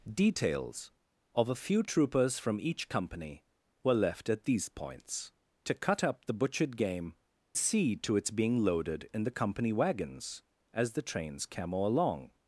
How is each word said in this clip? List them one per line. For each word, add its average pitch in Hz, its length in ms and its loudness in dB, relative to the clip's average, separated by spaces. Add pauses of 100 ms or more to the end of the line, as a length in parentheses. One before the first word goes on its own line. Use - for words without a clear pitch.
Details 92 800 0 (440)
of 117 120 6
a 127 60 -2
few 208 300 0
troopers 131 560 2
from 107 200 0
each 160 300 -4
company 82 540 -4 (400)
were 127 100 4
left 98 360 2
at 107 160 0
these 117 220 2
points - 640 -10 (320)
to - 120 -2
cut - 280 0
up 147 220 -2
the 123 80 -2
butchered 131 420 0
game 90 380 -2 (440)
see 165 380 2
to 104 220 0
its 101 120 0
being 113 300 2
loaded 82 540 0
in 110 100 -2
the 117 80 -2
company 113 400 -2
wagons 92 720 -2 (300)
as 117 200 0
the 151 80 -2
trains 76 440 -6
camo 92 420 -2
along. 107 440 0 (160)